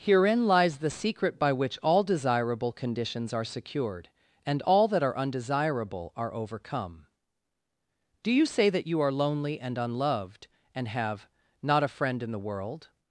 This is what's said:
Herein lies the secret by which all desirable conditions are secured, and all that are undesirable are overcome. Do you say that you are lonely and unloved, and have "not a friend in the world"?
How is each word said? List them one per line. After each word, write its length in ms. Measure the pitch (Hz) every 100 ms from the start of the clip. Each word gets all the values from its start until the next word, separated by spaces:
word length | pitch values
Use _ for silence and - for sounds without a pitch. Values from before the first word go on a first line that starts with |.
Herein 440 | - 190 196 233 226
lies 320 | 180 175 139
the 100 | 151
secret 480 | - 214 - 185 -
by 160 | 147
which 240 | 131 131 -
all 200 | 156 180
desirable 680 | 208 175 131 120 120 117 123
conditions 640 | - 123 117 113 120 117
are 120 | 117
secured, 640 | 113 127 - 147 117 90 - _ _ _ -
and 160 | 143
all 240 | - 196 214
that 160 | 196
are 120 | 139
undesirable 960 | 127 135 131 117 143 156 131 104 92 85
are 180 | - 117
overcome. 720 | 113 107 107 - 135 92 82 76 _ _ _ _ _ _ _ _ _ _ _
Do 80 | 214
you 160 | 254 311
say 240 | - 202
that 160 | 180 160
you 120 | 165
are 120 | 143
lonely 480 | 135 147 147 147 151
and 180 | 127 123
unloved, 720 | 120 120 143 120 92 104 - _ _
and 140 | 135 120
have 400 | 120 110 104 - _ _ _
"not 220 | 139 147
a 40 | 143
friend 360 | - 135 127
in 80 | 117
the 80 | 107
world"? 500 | 101 98 101 156 - _ _